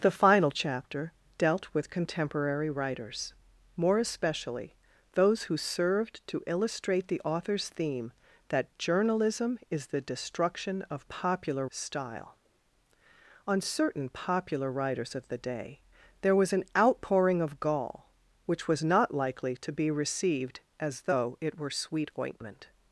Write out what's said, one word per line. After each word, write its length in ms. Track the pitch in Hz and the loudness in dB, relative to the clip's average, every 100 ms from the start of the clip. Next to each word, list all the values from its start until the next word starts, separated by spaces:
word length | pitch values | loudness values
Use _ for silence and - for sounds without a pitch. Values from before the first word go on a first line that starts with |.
The 80 | 196 | 2
final 400 | - 196 202 151 | 6 6 8 6
chapter 640 | - 160 127 - 143 160 _ _ - | 2 -4 -4 -6 -8 -8 _ _ 0
dealt 300 | 160 185 - | 2 2 -2
with 160 | 156 - | -4 -2
contemporary 800 | 185 170 - 147 151 143 143 156 | -4 -4 -2 -2 -2 -2 -2 -2
writers, 640 | 143 135 131 110 - - - _ _ _ - | -2 -4 -4 -8 -10 -10 -12 _ _ _ 0
more 220 | 170 208 | 2 4
especially 760 | 233 - 165 151 - 120 113 _ _ _ _ | 0 0 -2 -2 -6 -8 -10 _ _ _ _
those 300 | - 196 220 | 4 4 4
who 140 | - 156 | 0 -2
served 680 | - - 175 196 226 - | -2 0 2 2 -2 -8
to 160 | - - - | -8 -6 -2
illustrate 600 | 175 220 - - 185 185 | -2 -2 -2 0 0 0
the 140 | 170 | -4
author's 460 | 151 165 190 202 - | -2 -2 -2 -4 -4
theme 420 | - 156 131 117 _ _ _ _ | -4 -2 -2 -6 _ _ _ _
that 260 | 139 - - | -2 -2 -6
journalism 800 | - 175 220 220 220 214 240 247 - | 0 2 4 2 0 0 -4 -4 -4
is 180 | 156 - | -6 -2
the 140 | 139 | -6
destruction 800 | - 127 - - 175 - - 190 - | -4 -8 -6 0 0 0 -6 -6 -6
of 200 | 147 | -10
popular 640 | - - 180 185 - 139 135 | -10 -4 -2 -2 -2 -4 -4
style: 720 | - - 147 127 113 - _ _ _ _ _ _ _ _ - - - - | -8 -8 -8 -6 -10 -12 _ _ _ _ _ _ _ _ -20 -20 -12 0
on 120 | 196 | 0
certain 480 | - - 311 151 131 | 0 0 0 0 -6
popular 600 | - - 180 185 143 135 | -6 0 0 0 -2 -2
writers 460 | 131 135 123 117 135 | 0 -2 -2 -4 -8
of 140 | - | -8
the 80 | 123 | -8
day 420 | 127 120 - 143 _ _ - _ | -6 -6 -8 -16 _ _ -20 _
there 140 | 196 196 | 4 4
was 160 | 190 | 4
an 120 | 190 - 185 | 2 0 4
outpouring 640 | 233 - - 190 185 180 | 4 4 2 4 6 2
of 160 | 160 143 | 0 -2
gall 540 | 151 151 123 - _ _ _ _ - | -2 0 -4 -10 _ _ _ _ -4
which 220 | 165 - | -2 0
was 160 | 151 | 0
not 280 | 156 190 - | 4 4 4
likely 440 | 143 131 127 131 127 | 0 -2 -2 -6 -4
to 160 | - | -6
be 180 | 147 156 | -2 0
received 720 | 147 147 - 185 143 127 - _ _ | 0 -2 0 0 0 -4 -8 _ _
as 240 | 156 127 - | -6 -4 0
though 300 | 135 120 127 | 0 0 -2
it 180 | 160 165 | -6 -6
were 140 | 143 | -6
sweet 400 | - - 160 147 - | -6 -4 -4 -4 -4
ointment. 520 | 131 - 113 98 - _ _ | -8 -8 -16 -16 -20 _ _